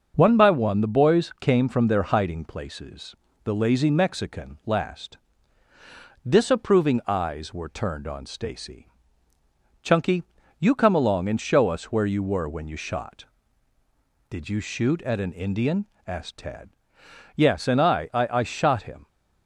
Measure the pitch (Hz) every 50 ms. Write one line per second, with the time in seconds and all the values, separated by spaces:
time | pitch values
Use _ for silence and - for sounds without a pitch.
0 | _ _ - 151 160 214 233 220 214 208 180 131 110 104 98 101 110 110 107 135
1 | 143 156 170 170 165 - - _ - 143 127 123 127 127 - 127 120 110 110 101
2 | 98 - - 107 101 87 80 82 78 - - 80 73 73 - - - - - -
3 | - - - _ _ _ _ _ _ 113 104 104 110 117 127 127 147 151 147 160
4 | 190 180 - - 104 87 - 85 69 67 71 - _ 107 107 98 76 - 73 -
5 | - - - _ _ _ _ _ _ _ _ _ _ _ _ _ - - - -
6 | - - _ _ _ 123 139 214 240 - 262 233 - - 202 185 156 151 127 117
7 | - - 101 95 87 80 73 76 80 - - - 82 78 _ - 117 95 78 71
8 | 71 78 71 69 69 - - - - - - - - - 65 - - _ _ _
9 | _ _ _ _ _ _ _ _ _ _ _ _ _ _ _ _ _ - 170 165
10 | - - 180 180 - _ _ _ _ _ _ _ 156 214 277 - 233 214 185 160
11 | 127 110 98 90 90 101 110 113 - - 160 147 120 92 82 - - - - 110
12 | 107 101 101 101 98 95 101 92 82 76 78 82 78 78 78 76 - - - 78
13 | - - _ - - _ _ _ _ _ _ _ _ _ _ _ _ _ _ _
14 | _ _ _ _ _ _ - 87 78 - 104 104 - - - - 117 127 160 170
15 | - 127 117 98 98 92 80 85 90 98 98 104 117 139 175 202 202 _ _ _
16 | _ - 90 87 - - _ - - 73 - - - - _ _ _ _ _ _
17 | - - - - - - _ - 151 139 98 87 - 139 123 131 156 175 135 82
18 | 78 - - 120 123 117 120 123 120 - - - - 151 135 110 - - - -
19 | - _ _ _ _ _ _ _ _